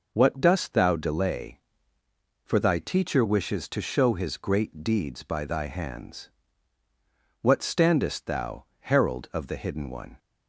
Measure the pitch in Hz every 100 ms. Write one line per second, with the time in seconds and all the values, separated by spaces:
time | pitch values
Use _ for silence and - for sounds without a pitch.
0 | _ 107 135 135 165 185 - 117 90 85
1 | 78 78 95 65 58 - _ _ _ _
2 | _ _ _ _ _ 107 101 87 - 185
3 | 185 139 110 104 - 98 - - - -
4 | 127 92 85 - - 98 110 76 82 110
5 | 73 64 - 80 73 80 76 78 76 58
6 | 50 - - _ _ _ _ _ _ _
7 | _ _ _ _ 117 135 - - 170 160
8 | 87 - - 69 58 53 _ _ - 139
9 | 90 64 - 85 69 78 98 73 69 62
10 | 50 - _ _